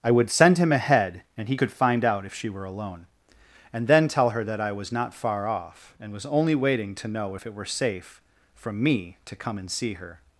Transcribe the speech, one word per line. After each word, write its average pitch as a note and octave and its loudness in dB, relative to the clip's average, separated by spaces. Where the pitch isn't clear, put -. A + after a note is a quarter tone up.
I A#2+ 2
would A#2+ 4
send F3 8
him E3+ 4
ahead A2 2
and A2 -8
he C3 -2
could C3 0
find A#2+ 2
out G2+ 2
if F#2+ -14
she - -8
were G2 -10
alone, F#2+ -10
and A#2 -2
then D#3 8
tell B2+ 4
her A2+ -4
that G#2+ -4
I G#2 -2
was G2+ -8
not A#2+ -4
far G#2 -4
off, F2 -8
and G#2+ -12
was G2+ -12
only D#3 2
waiting B2+ 0
to - -10
know G#2 -6
if F#2+ -12
it A2 -12
were G2+ -10
safe - -6
from G#2+ -6
me A2 0
to A#2 -12
come G#2+ -6
and F#2 -10
see A2+ -4
her. E2+ -14